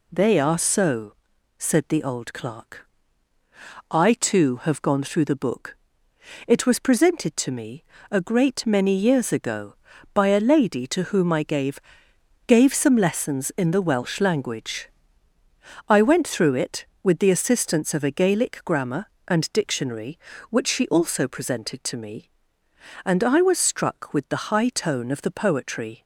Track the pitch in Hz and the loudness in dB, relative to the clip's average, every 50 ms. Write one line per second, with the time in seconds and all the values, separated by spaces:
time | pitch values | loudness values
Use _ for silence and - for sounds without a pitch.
0 | _ _ 170 170 190 226 214 156 135 151 165 165 - - - 214 196 160 127 113 | _ _ -2 0 2 4 4 4 2 2 0 0 0 0 0 2 2 0 0 -2
1 | 107 104 _ _ _ _ _ _ _ _ _ _ - - - 160 - _ 160 156 | -6 -12 _ _ _ _ _ _ _ _ _ _ -6 0 0 0 0 _ -4 -2
2 | - 135 123 120 113 - - - - 127 110 113 - _ - - - _ _ _ | -2 -4 -8 -8 -10 -12 -12 -10 -10 -10 -10 -12 -18 _ -20 -20 -20 _ _ _
3 | _ _ _ _ _ _ _ _ _ _ _ - - - - - _ _ - 160 | _ _ _ _ _ _ _ _ _ _ _ -20 -20 -20 -20 -20 _ _ 2 4
4 | 170 214 233 _ - - - 190 156 131 123 123 - 170 143 - - 160 139 139 | 4 4 4 _ 0 0 2 4 4 2 0 -2 -2 -4 -4 -2 0 0 0 0
5 | 135 - - 170 147 135 147 - - 123 - - _ - - _ _ _ _ _ | -2 -2 -2 -2 0 0 -2 -2 -2 -6 -6 -6 _ -20 -20 _ _ _ _ _
6 | _ _ _ _ _ - - - - - 233 - - 254 233 - - - 254 214 | _ _ _ _ _ -20 -20 -18 0 0 0 2 2 0 -2 0 2 0 4 4
7 | 320 359 349 - - 165 _ - - - 127 120 110 107 120 156 _ _ _ - | 4 2 2 0 -6 -6 _ -6 -6 -6 -6 -8 -10 -12 -14 -16 _ _ _ -20
8 | - - 208 196 175 - 226 240 269 277 - - - 226 208 196 196 196 196 190 | -12 -4 -4 -4 -2 0 0 0 0 0 -2 -4 -2 0 2 2 2 2 0 2
9 | 196 233 269 262 220 - 160 135 - 120 110 107 104 101 - _ _ _ - - | 2 2 2 2 0 -2 -4 -4 -2 -4 -6 -6 -8 -12 -18 _ _ _ -20 -20
10 | - _ _ 208 196 196 202 208 214 240 302 320 240 175 - 123 123 - - 190 | -20 _ _ 2 2 4 2 2 4 4 4 4 2 0 -2 -6 -6 -4 -4 -4
11 | 180 - - 196 180 175 165 156 151 - 156 143 135 139 139 - _ - - _ | -4 0 0 0 2 2 0 0 -2 -2 -2 -2 -2 -2 -4 -8 _ -20 -20 _
12 | _ _ _ _ _ _ _ _ _ - 240 226 262 277 - - - 302 254 226 | _ _ _ _ _ _ _ _ _ 4 6 6 6 4 4 2 4 4 4 4
13 | 190 156 - - - - 143 131 131 - - - 185 165 170 202 185 165 139 123 | 4 0 0 -2 -4 -4 -4 -4 -4 -6 -4 -2 0 0 0 0 2 2 0 0
14 | 123 - - - 196 190 170 143 127 127 117 110 _ - - - - _ _ _ | -2 -6 -4 -2 0 0 0 0 -2 -6 -8 -8 _ -12 -12 -12 -12 _ _ _
15 | _ _ _ _ _ _ _ _ _ _ _ _ _ - - - - - 214 208 | _ _ _ _ _ _ _ _ _ _ _ _ _ -20 -20 -20 0 4 4 4
16 | 220 233 320 359 285 - - - 185 147 127 127 180 - - - - _ _ _ | 6 6 4 2 2 -2 0 2 2 2 2 0 -4 -4 -8 -14 -16 _ _ _
17 | - 196 170 - 202 190 180 - - - 247 226 - - - 156 156 - - 151 | 0 0 2 4 4 2 2 2 2 0 0 0 0 -2 -2 -2 -2 -2 -4 -2
18 | 139 139 139 - 185 190 202 208 247 - - - _ - 170 143 131 123 127 165 | -2 -2 0 0 0 0 2 0 -2 -4 -6 -14 _ -4 -2 -2 -2 -4 -6 -8
19 | 208 _ _ _ _ - 180 165 151 - - 220 - - - - 151 127 117 110 | -8 _ _ _ _ 0 0 0 0 0 -2 -2 -2 -2 -4 -6 -4 -6 -6 -8
20 | 107 127 160 _ _ - - - - _ - 254 269 - - - 254 - - 339 | -10 -12 -14 _ _ -20 -20 -20 -14 _ -2 -2 -2 -2 -2 -2 -2 2 2 2
21 | 330 - - - 147 127 - - 123 - 131 113 110 - - 127 _ - - 120 | 2 0 -2 -4 -4 -4 -4 -8 -6 -6 -6 -6 -6 -12 -14 -10 _ -8 -8 -8
22 | 110 104 107 143 - _ _ _ _ _ _ _ _ _ _ _ - - - - | -10 -10 -12 -14 -16 _ _ _ _ _ _ _ _ _ _ _ -20 -20 -20 -8
23 | - 190 180 185 - 240 262 330 370 381 349 - - - - - 170 131 - _ | -2 0 0 2 2 4 4 4 4 4 2 2 0 -2 -2 0 -2 -2 -2 _
24 | - - - 147 - _ 147 - - - 214 214 226 247 _ - - 170 139 123 | -14 -4 -4 -4 -2 _ -6 -6 -2 -2 0 0 0 0 _ -2 -4 -2 -2 -2
25 | 117 120 139 - - 190 - - - 202 156 127 - - - - 117 110 113 - | -2 -4 -6 -4 -4 -6 -6 -2 0 0 0 0 -4 -6 -8 -8 -8 -10 -12 -16
26 | _ | _